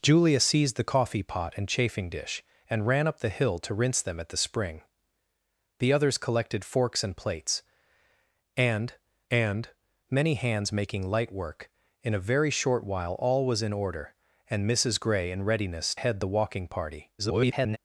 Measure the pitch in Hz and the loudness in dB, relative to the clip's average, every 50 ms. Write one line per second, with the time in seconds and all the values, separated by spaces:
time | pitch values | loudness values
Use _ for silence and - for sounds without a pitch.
0 | - - 151 170 170 165 147 123 - - - 151 147 135 - - 110 - - 135 | 6 6 6 6 6 6 4 4 4 4 4 4 2 2 0 -2 -2 2 2 2
1 | 120 - - 107 95 - - 92 85 82 - - 101 - - - 123 113 - - | 2 2 -2 -4 -4 -2 -4 -4 -4 -4 -4 -6 -4 -2 0 0 0 0 0 -4
2 | 95 85 - 78 - - - - _ _ _ _ _ _ 120 110 101 117 131 143 | -6 -4 -6 -8 -6 -8 -10 -10 _ _ _ _ _ _ -2 0 2 2 2 2
3 | 151 160 147 _ - 110 - - 143 117 90 87 - - 107 101 120 127 123 - | 2 0 0 _ -4 -4 0 2 2 2 2 0 -4 -4 -2 0 0 0 0 -2
4 | - 95 85 82 82 - - - - - - 117 104 85 78 78 - _ _ _ | -2 -4 -6 -6 -8 -6 -4 -4 -4 -2 -2 -4 -4 -4 -6 -12 -18 _ _ _
5 | _ _ _ _ _ _ _ _ _ _ _ _ _ _ _ _ 123 123 139 147 | _ _ _ _ _ _ _ _ _ _ _ _ _ _ _ _ 2 4 4 6
6 | 147 139 123 - - - 117 117 113 - - 107 - - - 131 123 117 - - | 4 2 2 2 0 2 2 2 0 0 -4 -4 -4 0 2 2 2 2 0 -2
7 | - 98 90 - - 110 87 80 - - - - _ _ _ _ _ _ _ _ | -2 -2 -6 -4 -4 -4 -4 -2 -2 -4 -4 -4 _ _ _ _ _ _ _ _
8 | _ _ _ _ _ _ _ _ _ _ _ - 127 120 113 104 110 120 - _ | _ _ _ _ _ _ _ _ _ _ _ 0 2 2 2 0 -2 -4 -8 _
9 | _ _ _ _ _ _ 123 120 113 104 101 107 117 - _ _ _ _ _ _ | _ _ _ _ _ _ 2 2 2 2 0 -2 -4 -8 _ _ _ _ _ _
10 | _ _ 131 135 151 165 151 - 123 123 110 104 101 - 107 104 101 - - 98 | _ _ 0 2 2 2 2 0 0 -2 0 0 -2 -2 -2 -2 -2 -2 -4 -4
11 | 95 92 104 113 120 - 95 98 90 78 78 - - _ _ _ _ _ _ _ | -2 -2 0 -2 -2 -2 -6 -8 -8 -8 -10 -14 -20 _ _ _ _ _ _ _
12 | - 120 107 101 90 104 127 143 156 151 - - - 135 123 117 107 98 98 92 | -4 -2 -2 -2 0 0 2 2 2 0 0 0 0 0 0 0 0 -4 -4 -4
13 | 87 87 90 - - 123 127 135 135 127 120 107 110 104 104 101 101 92 82 78 | -4 -4 -4 -2 0 0 0 2 2 0 0 0 -2 -2 -2 -2 -4 -4 -4 -6
14 | 73 - _ _ _ _ _ _ _ _ 113 101 101 107 120 - - 123 107 - | -10 -12 _ _ _ _ _ _ _ _ -2 0 2 2 2 2 2 0 0 0
15 | - 113 107 98 87 87 90 98 98 104 113 104 104 92 85 82 - - - - | 0 0 0 2 0 -2 -4 -4 0 0 0 0 0 -4 -4 -6 -6 -6 -6 -2
16 | - 123 113 95 98 95 98 107 107 - - 98 90 - - 95 82 78 76 73 | -2 -2 -2 0 -2 0 0 0 0 0 -4 -8 -8 -6 -6 -6 -6 -6 -8 -12
17 | - _ _ - 98 107 - 110 127 123 - - 131 107 107 - | -16 _ _ -4 -2 0 2 2 2 2 2 0 0 0 -2 -4